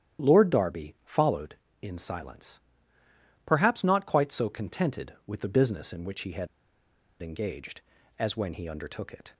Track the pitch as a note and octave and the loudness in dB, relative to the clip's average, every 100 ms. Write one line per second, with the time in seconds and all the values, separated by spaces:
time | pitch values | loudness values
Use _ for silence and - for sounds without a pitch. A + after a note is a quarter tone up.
0 | _ - C3+ F3+ G3 C3+ F2+ D2 D2+ _ | _ 0 6 8 8 4 0 -4 -12 _
1 | _ - D3+ E2+ D2+ - _ _ G#2 F2 | _ 2 2 2 -6 -16 _ _ -10 -8
2 | - F2 C2+ - - - _ _ _ _ | -6 -8 -10 -16 -18 -20 _ _ _ _
3 | _ _ _ _ - D3+ G#3 A#3 F#3 G3 | _ _ _ _ 0 4 4 2 2 2
4 | - D3 C#3+ - A2 - G2+ - F3 - | 4 2 2 -2 -4 -4 -8 -2 -2 -2
5 | C2+ - - G#2 G2 B2 C3 F2 - F2 | -12 -16 -10 -8 2 4 4 0 -8 -8
6 | F2 - F#2+ F2 F2+ _ _ _ _ _ | -8 -8 -8 -8 -8 _ _ _ _ _
7 | _ _ E2 D#2+ G#2 C#2 - - _ _ | _ _ -10 -6 -6 -6 -14 -18 _ _
8 | _ - A2 A2+ F#2+ E2 E2 D#2 - - | _ -6 -4 -2 -4 -6 -8 -8 -8 -10
9 | - - - | -10 -14 -20